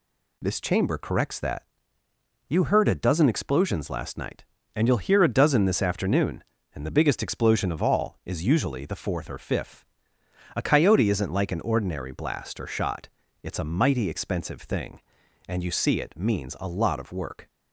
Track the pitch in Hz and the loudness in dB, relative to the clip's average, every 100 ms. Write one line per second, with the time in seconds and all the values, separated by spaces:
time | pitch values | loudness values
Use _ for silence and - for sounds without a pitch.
0 | _ _ _ _ 95 - - 208 180 76 | _ _ _ _ -4 -4 0 0 2 -2
1 | - 92 143 - 67 53 _ _ _ _ | 0 0 0 -4 -6 -6 _ _ _ _
2 | _ _ _ _ _ 165 147 208 190 82 | _ _ _ _ _ 0 4 4 4 2
3 | 117 160 143 - - 139 95 80 73 62 | 2 4 4 2 0 0 2 -2 -4 -6
4 | 60 - 58 - - _ _ 107 117 120 | -6 -8 -10 -12 -20 _ _ 0 2 2
5 | - 196 170 113 151 131 95 87 92 - | 4 4 6 6 4 4 2 2 0 0
6 | 95 139 113 64 _ _ _ - 76 82 | 0 2 0 -4 _ _ _ -8 0 2
7 | 160 - 104 - 113 113 92 80 113 107 | 2 0 -4 2 2 4 0 -2 0 0
8 | - _ - 82 92 156 95 65 71 98 | -4 _ -8 -4 2 2 0 -6 -8 -6
9 | - 85 78 67 - 113 - - _ _ | -4 -4 -6 -12 -4 -4 -4 -18 _ _
10 | _ _ _ _ - - - 151 175 208 | _ _ _ _ -10 -8 2 4 6 6
11 | 104 98 90 90 101 85 - 117 98 76 | 4 2 0 -2 -2 -4 -2 0 0 -4
12 | 67 65 71 50 - - 65 - 78 50 | -6 -8 -6 -6 -10 -12 -8 -4 -4 -4
13 | - _ _ _ 80 - 78 85 131 127 | -12 _ _ _ -8 -4 -2 2 2 2
14 | 95 76 - 90 - 73 - 92 58 - | -2 -4 -4 -4 -4 -12 -6 -6 -6 -14
15 | _ _ _ _ - 90 87 - - 95 | _ _ _ _ -6 -4 -4 -2 0 -2
16 | 62 - 104 95 65 - 90 87 107 67 | -4 -4 -2 -2 -4 -8 -8 -2 -2 -2
17 | 67 92 87 - - _ _ | -6 -8 -8 -10 -20 _ _